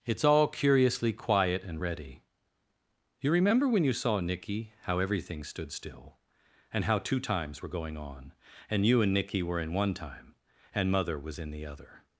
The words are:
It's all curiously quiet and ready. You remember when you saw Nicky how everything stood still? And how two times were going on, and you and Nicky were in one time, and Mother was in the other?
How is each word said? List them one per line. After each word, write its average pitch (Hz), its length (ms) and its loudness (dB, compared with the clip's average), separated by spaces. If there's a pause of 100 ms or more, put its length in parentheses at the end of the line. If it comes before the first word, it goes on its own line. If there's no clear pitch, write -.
It's 113 200 -2
all 151 240 6
curiously 127 640 4
quiet 95 500 2
and 82 200 -6
ready. 80 420 -6 (960)
You 139 120 0
remember 208 360 4
when 220 160 4
you 135 100 4
saw 110 260 0
Nicky 92 540 -4 (100)
how 90 160 0
everything 90 440 -2
stood 76 280 -8
still? 62 460 -14 (540)
And 104 140 -2
how 104 140 2
two 131 200 -2
times 82 440 -4
were 80 80 -8
going 80 260 -4
on, 71 380 -10 (360)
and 104 160 2
you 120 140 6
and 101 140 2
Nicky 98 280 0
were 87 180 -2
in 80 120 -4
one 98 220 0
time, - 420 -12 (380)
and 95 180 0
Mother 87 260 0
was 76 220 -8
in 78 100 -8
the 76 160 -8
other? - 400 -16 (140)